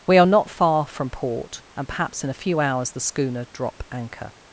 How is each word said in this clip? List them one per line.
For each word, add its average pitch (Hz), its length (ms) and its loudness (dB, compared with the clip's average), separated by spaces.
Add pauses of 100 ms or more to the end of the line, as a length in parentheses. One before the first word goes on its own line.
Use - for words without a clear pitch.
We 185 100 8
are 180 80 10
not 196 260 4
far 156 360 2
from 131 240 -6
port, - 540 -6 (140)
and 139 100 -6
perhaps - 380 -6
in 135 60 -4
a - 40 -6
few 170 260 0
hours, 131 320 0
the 131 80 -10
schooner 123 520 -2
drop - 300 -6 (100)
anchor. 120 400 -10 (200)